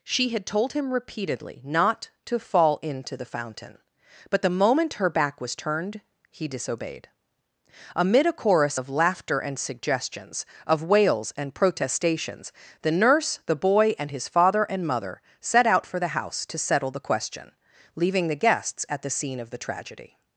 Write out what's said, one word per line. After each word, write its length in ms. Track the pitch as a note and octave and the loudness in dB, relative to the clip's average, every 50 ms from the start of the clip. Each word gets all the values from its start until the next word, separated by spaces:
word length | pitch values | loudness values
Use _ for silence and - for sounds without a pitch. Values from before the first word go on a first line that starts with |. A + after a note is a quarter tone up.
| _ | _
She 260 | - - - B3+ B3 | -4 -2 0 0 0
had 160 | A3+ A3 F#3 | -2 -4 -6
told 280 | - - G#3 A#3 C4 - | -2 0 0 0 0 -2
him 200 | D4 C#4 C4 B3+ | -4 -4 -2 -4
repeatedly 680 | B3 B3 - - A3 G3+ D#3+ C3+ - - G2+ - C3 B2 | -4 -4 -6 -8 -6 -4 -4 -4 -6 -6 -12 -12 -12 -8
not 460 | C#3 D3+ E3 F3+ G#3+ A3 _ - - _ _ _ | -2 2 2 2 2 0 _ -10 -20 _ _ _
to 140 | - A#3+ A#3 | -4 -4 -4
fall 400 | - - - F3+ E3 D#3 D3+ - | -4 2 4 4 6 6 4 0
into 340 | - D#3 C#3 C3 C3+ - C#3 | -4 -6 -6 -6 -8 -10 -10
the 100 | B2 B2 | -10 -8
fountain, 520 | - - A#2+ A#2+ A#2 G#2 - - - G2+ _ _ _ _ _ _ _ - - - - | -8 -8 -8 -8 -8 -12 -14 -16 -16 -18 _ _ _ _ _ _ _ -20 -20 -6 -4
but 120 | - G3 | -2 0
the 80 | - F3+ | 0 0
moment 460 | F3+ F#3 G3 A3 C4 D#4 E4 D4+ - | 2 4 4 4 4 4 2 -2 -2
her 140 | - G3+ F3 | 0 0 0
back 300 | D#3 - D3 C#3+ - - | 2 2 0 0 -2 -6
was 160 | B2+ A#2+ - | -8 -8 -8
turned 460 | - - D#3 D3+ D#3+ F3 G3 G#3+ G#3 _ _ _ _ _ _ _ | -6 -4 -4 -4 -2 -4 -6 -8 -10 _ _ _ _ _ _ _
he 140 | - D#3+ | -10 -8
disobeyed. 640 | C#3+ C3+ B2 - - A#2+ A2+ A2+ D#2+ C#2 C2 - _ _ _ _ _ _ _ _ _ _ _ _ _ _ - - - - | -8 -6 -6 -6 -6 -6 -6 -6 -10 -10 -12 -16 _ _ _ _ _ _ _ _ _ _ _ _ _ _ -20 -20 -8 -2
Amid 320 | - F3+ F#3+ G#3+ C4 D4+ | 0 2 4 4 4 4
a 80 | E4+ E4 | 4 0
chorus 460 | - - A3 F#3 D#3+ D3 C#3+ - | 0 2 4 6 6 4 2 0
of 140 | C3 B2+ C3+ | -4 -4 -2
laughter 500 | C3+ D3 E3 F3 F#3 - - - D3 C3+ | 0 2 4 2 2 0 -4 -4 -4 -2
and 180 | - C#3 C#3 | -2 -4 -6
suggestions, 880 | B2+ - - B2+ A#2+ - D3+ C3+ B2+ - - - G#2 G2+ - - - - _ - - - | -6 -8 -8 -10 -6 -2 -2 -2 0 -2 -8 -10 -12 -14 -10 -10 -12 -12 _ -18 -16 0
of 180 | - D#3+ D3+ D#3+ | 0 0 0 2
wails 480 | E3+ G3+ G#3+ G#3 F3 B2 G#2+ A2 - - | 4 4 6 6 4 2 0 -2 -8 -8
and 160 | - C#3+ C#3 - | -6 -8 -8 0
protestations, 1000 | - G3 F#3 E3+ - - C3 - - - E3+ E3 D#3 - - G2+ - - - _ - - - - _ | 2 2 2 2 0 -4 -4 -2 0 0 0 0 0 -4 -8 -10 -12 -16 -18 _ -20 -20 -20 -20 _
the 100 | - D#3+ | -2 0
nurse, 480 | D#3+ F3+ G#3+ B3 C#4 D#4+ D4+ - - - _ | 2 4 6 6 4 4 2 -4 -8 -8 _
the 100 | - D#3+ | -2 -2
boy, 400 | C#3 - F#3+ G3 G#3+ A3 A3 - | 2 2 4 4 6 4 4 2
and 140 | - D3 C#3 | -2 -6 -8
his 160 | C#3 B2+ - | -6 -8 -10
father 360 | - _ E3+ F3 F#3+ F#3+ G#3+ G#3+ | 0 _ 4 4 6 4 2 -2
and 220 | - F#3+ F#3+ F3 | 0 -2 -4 -2
mother 360 | D#3 C3 A#2 G#2 F#2+ F#2+ - _ _ _ _ | 0 -2 -2 -2 -6 -10 -12 _ _ _ _
set 260 | - - - A#3+ B3 | -8 2 4 4 6
out 200 | A#3 F#3+ E3+ - | 6 4 2 0
for 140 | - - F3+ | -2 -4 -4
the 80 | F3 | -4
house 380 | D#3+ C#3+ C3+ A2 F2 - - - | -2 -2 -4 -6 -4 -8 -10 -10
to 120 | - - | -8 -8
settle 340 | D#3 - - E3 - C3 C3 | -8 -2 0 0 0 0 -2
the 80 | C3+ C#3 | -6 -8
question, 520 | - - B2+ G#2+ - - - - - - _ _ _ _ _ _ - _ _ | -2 -2 -2 -2 -2 -8 -12 -14 -16 -18 _ _ _ _ _ _ -20 _ _
leaving 320 | D#3+ E3+ F#3 F#3 G3 F3 | -2 -2 0 2 0 0
the 80 | E3 D3+ | 0 0
guests 500 | C#3+ - A3+ F3 G2 - - - - - - | 2 4 2 2 2 -2 -8 -10 -10 -6 -6
at 140 | D3 C#3 - | -6 -6 -4
the 60 | C#3 | -6
scene 300 | - - - C3+ C3 B2 | -6 -4 -6 -6 -6 -8
of 120 | A#2 A#2 | -8 -10
the 60 | B2 | -10
tragedy. 600 | A#2 - - F#2+ - - - A2+ - A#1+ - _ _ _ _ _ | -10 -8 -8 -8 -8 -10 -14 -16 -16 -18 -20 _ _ _ _ _